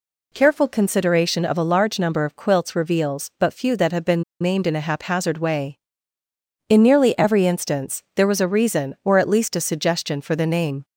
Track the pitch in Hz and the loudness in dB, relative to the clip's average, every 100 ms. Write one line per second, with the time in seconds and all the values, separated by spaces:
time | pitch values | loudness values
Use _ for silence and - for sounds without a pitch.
0 | _ _ _ - 277 294 277 - 202 196 | _ _ _ 2 2 4 -2 0 0 0
1 | 175 170 170 170 170 175 165 180 220 - | 2 2 0 -2 -2 -2 0 0 0 -2
2 | 170 156 151 - - 185 - 175 160 170 | -2 -2 -4 -4 0 0 0 -6 -2 -2
3 | 147 139 - _ 170 - 254 226 170 175 | -2 -4 -10 _ -4 -2 -4 0 0 0
4 | 165 170 165 _ 175 190 175 156 151 151 | -2 -2 -4 _ -2 0 -2 -4 -4 -8
5 | - 180 175 156 160 151 139 - _ _ | -4 -4 -4 -4 -4 -4 -6 -12 _ _
6 | _ _ _ _ _ _ _ 214 226 285 | _ _ _ _ _ _ _ 6 6 6
7 | 254 - 208 208 180 175 - 143 135 - | 4 2 2 4 2 0 -4 -6 -6 -12
8 | _ - 196 196 185 208 226 160 135 - | _ -2 0 0 0 0 0 -2 -4 -6
9 | 196 190 170 208 226 175 - 156 170 170 | 2 2 2 0 0 -4 -4 -2 -2 -2
10 | - 147 - 160 160 170 160 139 - | -4 -8 -4 -2 0 0 -2 -6 -10